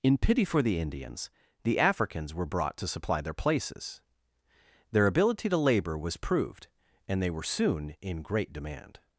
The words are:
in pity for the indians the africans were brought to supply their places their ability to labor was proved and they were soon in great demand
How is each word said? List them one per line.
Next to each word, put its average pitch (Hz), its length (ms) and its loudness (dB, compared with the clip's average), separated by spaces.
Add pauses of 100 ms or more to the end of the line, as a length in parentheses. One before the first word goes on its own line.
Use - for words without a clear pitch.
in 135 140 6
pity 226 280 4
for 151 180 0
the 101 160 2
indians 69 500 -6 (340)
the 113 140 0
africans 98 560 0
were 85 140 -4
brought 78 320 -2
to 85 100 -6
supply 82 320 -4
their 78 140 -6
places - 680 -4 (920)
their 104 140 6
ability 196 440 2
to 180 80 4
labor 101 400 2
was 82 180 -4
proved 113 520 -2 (380)
and 95 160 0
they 90 80 0
were 78 140 -6
soon 78 560 -2
in 87 220 -6
great 98 320 -2
demand 76 460 -12 (180)